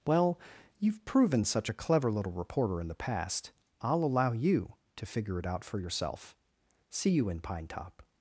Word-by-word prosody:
Well, 175 +3 +4 0.4
you've 215 +1 0
proven 230 - +5
such 110 +1 +1
a 115 - -2
clever 155 -8 +3
little 100 -3 -2
reporter 90 +2 -1
in 85 - -6
the 85 - -7
past, - - -3 0.3
I'll 160 +2 +2
allow 130 -3 +3
you 165 +9 +1 0.2
to - - -9
figure 100 -6 -4
it 90 - -6
out 90 0 -4
for 105 - -5
yourself. 90 -2 -5 0.5
See 195 - +1
you 140 - +3
in 85 -3 -5
Pine 85 -3 -7
Top." - - -12
115 Hz, 185 wpm, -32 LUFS, -, 0.5 s, proven